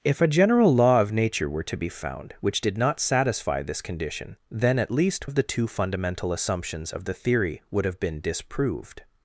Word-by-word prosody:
If 145 -1 +1
a 170 - +6
general 195 +5 +6
law 125 0 +7
of 105 0 +2
nature 110 -7 0
were 75 +2 -4
to - - -6
be 85 - -4
found - - -10
which 100 - 0
did 105 -3 -1
not 130 +7 +1
satisfy 130 -3 +1
this - - -6
condition, - - -8
then 120 +3 +2
at 110 - -1
least 165 +4 0
of 140 +1 -10
the 135 - +3
two 115 -2 -2
fundamental 95 -3 -3
assumptions 85 -3 -4
of 90 - -9
the 95 -1 -4
theory 110 -10 -1
would 100 0 -1
have 95 -1 -4
been 80 -3 -3
disproved. - - -5
110 Hz, 200 wpm, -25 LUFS, 90-130 Hz, -, law